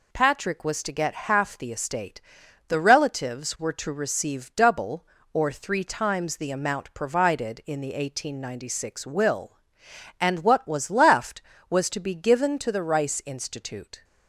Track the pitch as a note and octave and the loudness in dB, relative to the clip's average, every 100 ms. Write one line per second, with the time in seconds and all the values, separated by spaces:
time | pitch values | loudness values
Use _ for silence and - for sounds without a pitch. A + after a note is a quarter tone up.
0 | _ - C4 C#4+ F#3 D3+ D#3 D3+ - C#3 | _ 2 2 2 -4 -4 -4 -4 -6 -2
1 | D3+ - - G#3 G3+ - B2 A2+ - B2 | -2 -2 0 2 2 -6 -10 -8 -6 -6
2 | F#2+ - _ - - _ _ D#3+ F3+ C4 | -8 -16 _ -20 -20 _ _ 2 8 8
3 | C#4+ - C3 A#2+ D3+ - D#3+ D#3 - C#3+ | 8 -2 -6 -6 -8 -4 -6 -4 -8 -6
4 | C#3+ - D#3 C3+ B2 - A#3 D3+ G2+ D#3 | -4 -4 -4 -6 -6 4 4 4 -6 -8
5 | _ _ _ D#3+ D3+ B2+ - G3 F#3 - | _ _ _ -2 -2 -4 -4 -4 -4 -4
6 | G#3+ F#3 E3+ - D3 C3+ D3 C#3 - - | -2 -2 -4 -6 -6 -4 -2 -4 -6 -8
7 | C#3 E3+ F3+ D3 A2+ A2+ - C#3+ C3+ C#3 | -2 2 2 2 -4 -8 -8 -8 -6 -4
8 | C#3+ - D3+ C#3 C3 B2 B2 - A2+ - | -4 -6 -8 -8 -10 -10 -8 -8 -8 -10
9 | B2+ D#3 A3 G#2+ F2 _ _ _ - - | -6 2 2 2 -6 _ _ _ -20 -20
10 | - _ F3+ F3+ F3+ C4+ - D3+ - G#3+ | -20 _ 0 2 4 2 2 -6 -2 4
11 | D#4 D3 - - _ - _ F3+ F3+ G#3 | 6 6 0 -18 _ -20 _ 0 0 -6
12 | F#3 E3+ A3 A#3+ C#4+ C#4+ A#3+ G3+ E3 D#3 | -6 -2 4 4 4 -2 -2 -4 0 0
13 | D3 - - C3 - A#2 - G#2 - - | 0 -4 -8 -10 -10 -12 -12 -12 -14 -20
14 | _ _ | _ _